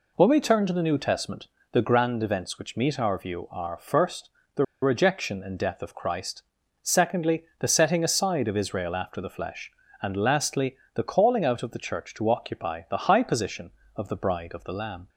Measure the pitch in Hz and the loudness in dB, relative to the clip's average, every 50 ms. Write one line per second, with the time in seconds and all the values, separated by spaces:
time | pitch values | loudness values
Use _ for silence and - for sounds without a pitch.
0 | _ _ _ - 170 226 294 302 - - 226 214 202 185 175 180 165 160 151 135 | _ _ _ 6 6 6 6 4 4 4 2 4 4 0 0 0 2 2 2 2
1 | - - 95 - - - 92 - - _ _ _ _ _ - 123 107 - 120 120 | 2 0 -2 -2 -2 -8 -10 -12 -12 _ _ _ _ _ 0 0 2 4 4 4
2 | 120 123 123 113 110 101 104 95 90 - - - - - - 107 120 151 139 - | 4 2 0 -2 0 0 0 -2 -2 -8 -10 -10 -10 -10 -4 -2 -2 0 0 0
3 | 120 104 95 90 - 92 87 87 - - - 90 87 85 85 - - - - 143 | 0 0 -2 -2 -4 -6 -6 -6 -8 -10 -8 -8 -6 -6 -8 -10 -6 2 2 2
4 | 180 175 - - - _ _ _ _ _ _ - 139 _ _ _ 135 135 127 107 | 2 2 -2 -14 -14 _ _ _ _ _ _ -2 -2 _ _ _ 0 0 2 4
5 | 180 190 185 - - - 107 95 95 95 95 87 104 92 87 _ 101 98 - - | 4 2 2 0 -6 -6 -6 -6 -6 -8 -6 -2 -2 -2 -2 _ -12 -12 -12 -6
6 | - 92 87 90 95 - - - _ _ _ _ _ _ _ _ _ - - 185 | -4 -4 -4 -2 -6 -10 -12 -14 _ _ _ _ _ _ _ _ _ 0 2 2
7 | 175 170 - 180 156 160 160 160 - _ _ _ - 120 - - 160 147 175 170 | 2 2 0 0 0 0 0 0 -4 _ _ _ 0 2 4 4 4 4 4 0
8 | 165 151 - - 202 190 180 151 117 107 98 104 98 - - 95 90 85 90 92 | 2 0 0 0 0 0 0 0 0 0 0 0 -2 0 -2 -4 -4 -2 -4 -4
9 | 92 - - 101 87 90 - - 85 82 - - - - _ _ _ _ - - | -6 -6 -8 -10 -10 -8 -8 -8 -8 -8 -8 -12 -16 -16 _ _ _ _ -12 -8
10 | - 101 95 98 104 123 143 151 - - - 139 135 131 - _ _ _ _ - | -6 -4 -2 0 2 2 2 2 0 -2 -2 -2 -2 -2 -4 _ _ _ _ -4
11 | - - - - 202 240 247 226 170 131 120 - - 113 - - - - 101 85 | -4 0 4 4 4 4 4 2 0 0 0 -2 -4 -8 -8 -12 -8 -6 -6 -6
12 | - - - - 110 110 117 - - - - _ - 87 80 85 - _ 98 - | -6 -10 -8 -2 2 2 2 0 -2 -10 -10 _ -6 -6 -6 -6 -6 _ -6 -2
13 | - - 185 233 262 - 151 117 101 85 - - 90 - - _ _ - _ - | 2 4 4 4 4 2 0 -2 -2 -4 -6 -10 -14 -16 -18 _ _ -14 _ -8
14 | 104 - 107 98 - 98 90 85 85 85 - 85 - - 92 98 110 110 92 87 | -6 -6 -6 -2 -2 -2 -2 -2 -4 -10 -12 -12 -10 -8 -8 -6 -6 -8 -8 -12
15 | 92 - _ | -14 -18 _